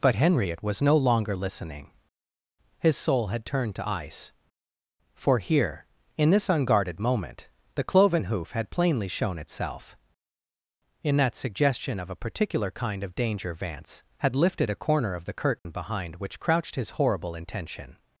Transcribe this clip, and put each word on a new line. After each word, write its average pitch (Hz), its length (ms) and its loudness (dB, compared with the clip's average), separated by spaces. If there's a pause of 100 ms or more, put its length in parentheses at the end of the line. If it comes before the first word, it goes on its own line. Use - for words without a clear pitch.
But 123 140 4
Henriot 110 480 2
was 104 180 -2
no 143 160 6
longer 117 380 2
listening. 82 560 -6 (880)
His 160 180 4
soul 123 300 2
had 113 180 -4
turned 123 300 -2
to 98 120 -4
ice. 87 440 -4 (840)
For 131 240 2
here, 110 480 0 (320)
in 151 140 4
this 196 180 4
unguarded 107 500 2
moment, 104 500 -2 (260)
the 139 80 0
cloven 185 400 4
hoof 90 280 -2
had 113 200 -4
plainly 151 360 2
shown 95 300 -2
itself. - 580 -6 (1080)
In 143 140 2
that 135 180 2
suggestion 123 640 -2
of 87 100 -8
a 92 60 -6
particular 113 560 -2
kind 101 320 -4
of 92 120 -8
danger 107 380 -2
Vance 80 500 -8 (140)
had 127 180 0
lifted 147 360 2
a 101 100 -6
corner 135 320 0
of 87 120 -6
the - 80 -6
curtain - 360 -2
behind 87 460 -6
which 92 240 -8
crouched - 360 0
his 123 160 -4
horrible 90 440 0
intention. 82 600 -8 (240)